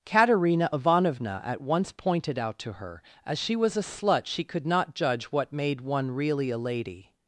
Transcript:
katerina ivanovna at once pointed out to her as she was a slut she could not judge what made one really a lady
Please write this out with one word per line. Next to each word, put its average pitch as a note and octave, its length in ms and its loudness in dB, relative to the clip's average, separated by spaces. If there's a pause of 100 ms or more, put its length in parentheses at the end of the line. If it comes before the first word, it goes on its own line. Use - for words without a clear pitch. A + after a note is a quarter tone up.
katerina F3 640 6
ivanovna C3+ 720 2
at A#2+ 180 -6
once D#3+ 320 -2
pointed D#3+ 460 -2
out A2+ 200 -6
to A2 140 -8
her F2 300 -14 (220)
as D3+ 120 -4
she - 180 -2
was A3+ 220 2
a G#3+ 40 0
slut F#3 440 0
she - 180 -6
could D#3+ 220 -6
not E3+ 300 0
judge B2 300 -2
what C#3+ 280 -2
made C#3+ 280 -2
one C3+ 300 -2
really C#3 400 -2
a A#2 60 -2
lady A#2 560 -6 (140)